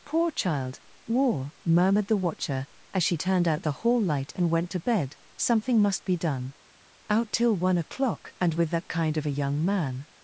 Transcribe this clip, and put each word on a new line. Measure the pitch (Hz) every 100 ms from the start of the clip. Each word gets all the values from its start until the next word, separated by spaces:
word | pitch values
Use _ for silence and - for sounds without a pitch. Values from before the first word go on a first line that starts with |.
Poor | - 320 339
child!" | - 185 143 131 - - - -
war | 240 269 156 135 -
murmured | 165 165 190 202 196
the | 208
watcher, | 185 - - 135 135 - -
as | 190
she | -
turned | 160 180 185 170
out | 156
the | 156
hall | 143 233 247
light | 190 143 139
and | - 175
went | 165 175
to | 180
bed," | 240 214 139 - - -
something | - 226 240 233
must | 202 196
be | - 180
done! | 165 131 127 - _ _ - _ -
Out | 214 226
till | - 233
one | 190 180 180
o'clock | - - 262 160 - -
and | 175
with | 160 160
that | 165 -
kind | 165 160 156
of |
a | 147
young | 139 139 147
man | 170 202 139 127 143 -